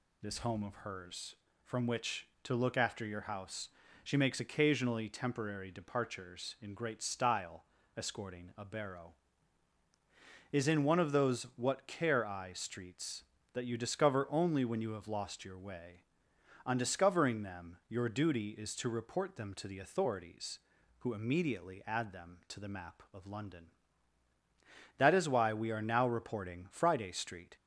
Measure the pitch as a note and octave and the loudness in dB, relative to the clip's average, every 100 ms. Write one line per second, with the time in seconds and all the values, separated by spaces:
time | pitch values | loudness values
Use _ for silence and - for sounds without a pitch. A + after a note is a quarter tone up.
0 | _ _ G#2 - - A2 G2+ - G#2 F#2+ | _ _ -8 -2 -2 0 -2 -6 -10 -10
1 | F2+ - - - _ _ _ B2 A#2+ A#2 | -10 -12 -12 -16 _ _ _ 0 2 0
2 | - - - _ - B2 B2 C3 A2+ - | -2 -6 -10 _ -2 2 4 4 2 2
3 | A2 G#2 G2+ G2+ F#2+ - - _ - - | -6 -6 -6 -8 -6 -10 -12 _ -20 -18
4 | - C#3+ C3+ - - - D3+ C3 B2 A2+ | 0 4 4 2 -6 4 4 4 2 0
5 | G#2+ - B2+ A#2+ G#2 G2+ F#2+ F2+ E2+ B2 | -4 -4 -4 -2 -6 -6 -10 -12 -4 -2
6 | A2+ - F2+ F2 - - G#2 G2+ A#2 A2 | -2 -4 -12 -10 -12 -10 -12 -6 -6 -4
7 | - - B2 G#2+ F2 E2 _ _ _ - | -8 2 4 4 -2 -12 _ _ _ -8
8 | - - G2 F2+ F2 - G2 A2 G2+ F2+ | -6 -6 -10 -10 -14 -14 -8 -6 -6 -8
9 | E2+ _ _ _ _ _ _ _ _ _ | -16 _ _ _ _ _ _ _ _ _
10 | _ _ - - _ C#3+ C3+ D#3 C#3+ F3 | _ _ -20 -20 _ 2 4 4 6 4
11 | D#3 C#3+ C3+ A#2+ B2 - B2 C3 - - | 6 6 4 2 -4 0 0 0 -6 -2
12 | E3 C3+ G#2+ G2 F#2 F2+ - - F2+ - | 2 2 2 -6 -8 -8 -10 -10 -12 -10
13 | - - _ _ _ B2 B2 A#2+ A#2+ - | -10 -10 _ _ _ -6 -2 -2 -2 6
14 | D3+ C3+ C#3 D3 F3 D3 B2 A2+ A2 A2 | 6 6 2 2 4 4 2 0 -2 -4
15 | G#2+ G#2 G2+ - F#2+ F#2 G2 F2 F2 F2+ | -4 -4 -4 -8 -12 -12 -10 -10 -12 -20
16 | _ _ _ _ _ - B2+ B2+ B2 - | _ _ _ _ _ -10 -2 0 0 4
17 | F#3+ F3 C#3 A2 G2+ F2 E2+ E2+ _ A2 | 6 6 4 2 -4 -8 -12 -16 _ -2
18 | A#2+ G2+ E3 B2 G#2 G#2+ G#2+ - B2 A#2 | 0 2 2 2 -2 -6 -8 -4 -2 -4
19 | A2 F3+ F#3+ - G#2 F#2+ G2+ F#2+ F#2+ - | -4 -4 -4 -6 -10 -8 -10 -10 -6 0
20 | F#3+ F#2+ E2+ - - - _ _ _ _ | 0 0 -8 -12 -12 -12 _ _ _ _
21 | B2+ G#2 A2+ D#3 E3 G2 F2+ F#2+ - A2+ | -6 -2 0 2 2 -2 -8 -12 -4 -2
22 | A2 F2+ E2+ F2 _ - G2+ G2 E2+ - | -2 -8 -14 -18 _ -12 -8 -8 -10 -16
23 | - G2 F#2 G#2+ G#2 F2 E2 _ _ _ | -18 -16 -8 -6 -6 -12 -18 _ _ _
24 | _ _ _ _ _ _ _ - - - | _ _ _ _ _ _ _ -20 -20 6
25 | C3+ F#3 D#3+ B2+ A2 A2 A2+ A2 A2 A#2 | 8 8 4 4 4 2 -2 -2 2 2
26 | B2+ A#2 - G#2+ F2+ F2 F#2+ - E3+ D3 | 2 0 -4 -6 -6 -10 -14 2 2 2
27 | F#2+ - - F2 F2 - | -2 -6 -8 -10 -16 -20